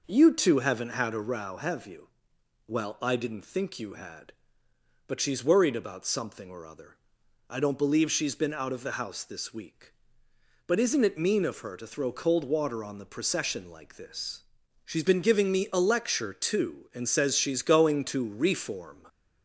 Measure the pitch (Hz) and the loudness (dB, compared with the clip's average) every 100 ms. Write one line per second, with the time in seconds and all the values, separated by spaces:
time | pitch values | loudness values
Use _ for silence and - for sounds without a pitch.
0 | - 220 320 320 190 139 135 117 120 117 | 0 6 6 8 4 4 2 0 -4 -2
1 | 117 110 107 117 98 92 147 147 101 78 | -2 -2 -4 -4 -6 -6 -6 -6 -10 -18
2 | - _ _ _ _ _ - 113 104 - | -20 _ _ _ _ _ -6 -4 -4 -4
3 | 123 127 117 110 - 185 196 - 107 82 | -2 0 -2 -8 -6 -4 -4 -6 -10 -10
4 | 92 78 - _ _ _ _ _ _ _ | -14 -16 -20 _ _ _ _ _ _ _
5 | _ 135 - 131 120 196 165 117 98 92 | _ -4 -2 0 4 6 6 2 -8 -10
6 | - 139 113 - 92 90 80 78 76 _ | -6 -4 -6 -12 -14 -14 -16 -18 -20 _
7 | _ _ _ _ _ 123 143 135 143 156 | _ _ _ _ _ -2 0 2 2 4
8 | 156 - 151 - 151 151 131 127 127 113 | 4 0 -2 -2 -2 -2 -4 -4 -6 -6
9 | 110 - - 98 - 113 92 _ - _ | -6 -8 -10 -10 -10 -10 -12 _ -20 _
10 | _ _ _ _ _ _ - 175 240 277 | _ _ _ _ _ _ -2 2 2 4
11 | 208 156 175 208 160 - 107 90 110 - | 2 2 2 4 2 -2 -10 -10 -12 -4
12 | 127 - 165 170 131 151 147 117 104 101 | -4 0 2 2 2 0 0 -4 -8 -10
13 | 98 - 110 170 143 117 90 80 76 - | -12 -6 -2 -2 -2 -6 -10 -18 -20 -18
14 | 90 - - - _ _ _ _ - 165 | -14 -10 -10 -12 _ _ _ _ -6 -2
15 | 151 185 180 208 196 190 196 185 185 233 | 2 4 4 4 4 0 2 2 4 2
16 | - - 107 - - - 110 73 - 123 | 0 -4 -4 -6 -2 0 -2 -6 -14 -8
17 | 120 - 143 123 143 127 - 160 160 147 | -2 2 2 2 -2 -2 4 6 6 2
18 | 131 139 117 104 170 175 - 98 80 73 | -2 -2 -4 0 0 0 -6 -10 -12 -20
19 | - _ _ _ | -20 _ _ _